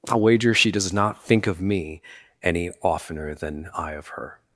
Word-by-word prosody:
"I'll 115 -2 +3
wager 115 +1 +5
she 110 0 +6
does 95 -3 -1
not 105 +1 -1
think 110 -2 +3
of 95 -4 -3
me 90 -5 -3 0.4
any 85 0 -1
oftener 75 -1 -3
than 75 +3 -10
I 80 -1 -6
of 75 - -13
her. - - -13
95 Hz, 185 wpm, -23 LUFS, 80-105 Hz, 0.4 s, she